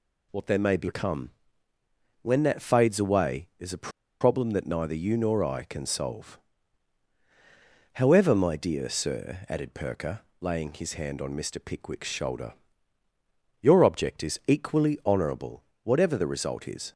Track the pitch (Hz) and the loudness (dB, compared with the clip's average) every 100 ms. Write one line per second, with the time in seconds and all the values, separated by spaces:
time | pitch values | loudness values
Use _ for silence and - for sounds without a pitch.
0 | _ _ _ 101 - 101 101 92 90 - | _ _ _ -10 0 2 2 2 -2 -4
1 | 101 73 62 _ _ _ _ _ _ _ | -4 -4 -8 _ _ _ _ _ _ _
2 | _ _ 113 131 147 - - 120 117 104 | _ _ 0 2 2 0 2 6 6 2
3 | 101 98 76 65 85 _ 90 90 - - | 2 2 2 -4 -10 _ -12 -10 -12 -16
4 | _ _ 127 127 117 101 - 85 80 80 | _ _ 2 4 0 -2 -2 -4 -2 -4
5 | 92 113 110 110 78 65 60 76 67 - | -2 0 0 0 0 -4 -8 -10 -6 -4
6 | 67 57 - - _ _ _ _ _ _ | -6 -8 -16 -20 _ _ _ _ _ _
7 | _ _ _ _ _ _ _ _ _ - | _ _ _ _ _ _ _ _ _ 2
8 | 131 180 185 101 90 76 90 73 64 - | 6 6 6 4 2 0 -2 -4 -4 -4
9 | 76 62 50 92 - 78 65 - 71 60 | -4 -6 -8 -12 -8 -8 -8 -8 -8 -6
10 | 76 101 _ _ 87 82 76 73 82 - | -8 -8 _ _ -4 -4 -6 -8 -10 -6
11 | 73 69 69 71 - - - - - 73 | -8 -6 -6 -6 -8 -10 -10 -12 -10 -10
12 | - - 67 62 58 - _ _ _ _ | -8 -6 -6 -6 -10 -14 _ _ _ _
13 | _ _ _ _ _ _ 123 185 117 82 | _ _ _ _ _ _ 6 8 6 4
14 | 73 - 78 - - 151 - 156 151 147 | -6 -4 -6 -4 0 0 2 0 2 0
15 | 104 98 78 65 62 58 _ _ 107 139 | 0 2 0 -4 -10 -12 _ _ 0 2
16 | 185 123 78 69 71 62 - 50 - | 2 0 -2 -2 -6 -6 -10 -12 -12